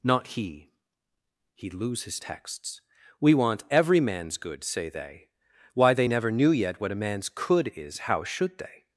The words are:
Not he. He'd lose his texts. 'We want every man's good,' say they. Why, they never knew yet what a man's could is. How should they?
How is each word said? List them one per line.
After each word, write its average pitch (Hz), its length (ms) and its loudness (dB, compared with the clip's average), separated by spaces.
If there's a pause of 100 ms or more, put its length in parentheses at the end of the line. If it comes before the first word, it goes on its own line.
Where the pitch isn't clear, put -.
Not 127 240 2
he. 80 440 -10 (800)
He'd 92 200 -12
lose 117 300 -6
his - 160 -10
texts. - 640 -12 (380)
'We 151 160 6
want 117 340 0
every 170 300 4
man's 90 380 -2
good,' 73 260 -10
say 82 260 -6
they. 73 400 -12 (440)
Why, 127 200 6
they 127 140 2
never 117 260 0
knew 139 200 4
yet 95 280 0
what 98 120 -4
a 101 40 -6
man's 104 340 -4
could 175 460 0
is. 73 240 -12
How 90 240 -2
should - 340 -6
they? - 260 -16 (120)